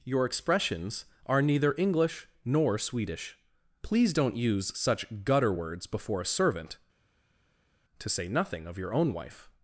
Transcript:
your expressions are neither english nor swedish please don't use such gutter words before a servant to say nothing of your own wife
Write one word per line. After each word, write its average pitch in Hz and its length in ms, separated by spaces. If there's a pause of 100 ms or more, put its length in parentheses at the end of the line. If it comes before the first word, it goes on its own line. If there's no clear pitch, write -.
your 127 220
expressions 110 800 (220)
are 135 140
neither 143 360
english 165 500 (160)
nor 123 360
swedish 101 580 (460)
please 220 300
don't 139 220
use 110 420
such - 280 (180)
gutter 131 300
words 87 340
before 101 360
a 87 40
servant 95 520 (1200)
to - 100
say 90 200
nothing 110 380
of 90 100
your 92 160
own 139 200
wife - 360 (140)